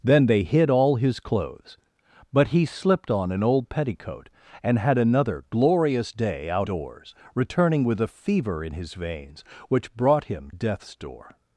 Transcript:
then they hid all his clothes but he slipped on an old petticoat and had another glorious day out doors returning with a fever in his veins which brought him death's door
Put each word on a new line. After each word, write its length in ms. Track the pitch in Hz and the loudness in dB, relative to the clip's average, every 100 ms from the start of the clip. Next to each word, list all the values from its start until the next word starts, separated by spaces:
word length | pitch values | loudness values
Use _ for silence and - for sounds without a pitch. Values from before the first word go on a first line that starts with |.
then 220 | 123 147 | 6 4
they 180 | 123 107 | 6 2
hid 260 | 87 156 160 | 2 2 4
all 260 | 127 139 | 4 4
his 240 | 131 131 117 | 2 0 -2
clothes 580 | - 107 71 - - - _ _ _ _ _ | -2 -2 -2 -10 -20 -20 _ _ _ _ _
but 140 | 139 135 | 2 2
he 180 | 165 | 2
slipped 460 | 160 - 190 185 - | 0 -2 0 0 0
on 200 | 104 92 | -2 0
an 120 | 95 | 0
old 260 | 110 135 120 | 2 0 -2
petticoat 600 | 151 139 90 - - - _ _ - | -6 -4 -6 -12 -14 -16 _ _ -8
and 160 | 123 120 | -2 0
had 180 | 117 123 | 2 2
another 460 | 117 127 139 76 - | 4 2 0 -4 -6
glorious 600 | 113 139 180 156 127 113 | 0 2 2 0 -2 -4
day 380 | 113 110 71 80 | -4 -4 -4 -4
out 200 | 90 | -2
doors 500 | 101 90 67 58 - _ - | -2 -4 -8 -14 -20 _ -8
returning 500 | 123 127 - 170 156 | -4 -2 0 2 2
with 160 | 120 107 | 0 0
a 60 | 110 | -4
fever 580 | _ - 202 110 80 | _ -2 -2 -2 -6
in 80 | 80 | -6
his 220 | 76 85 | -8 -10
veins 500 | 87 85 80 71 76 - - - | -8 -8 -8 -12 -20 -20 -20 -4
which 260 | 127 - | -4 -4
brought 300 | 113 127 147 | -2 2 2
him 260 | - 101 69 | -2 -10 -10
death's 440 | 87 113 95 - | -6 -6 -6 -10
door 420 | - 69 62 - - _ | -16 -14 -14 -20 -20 _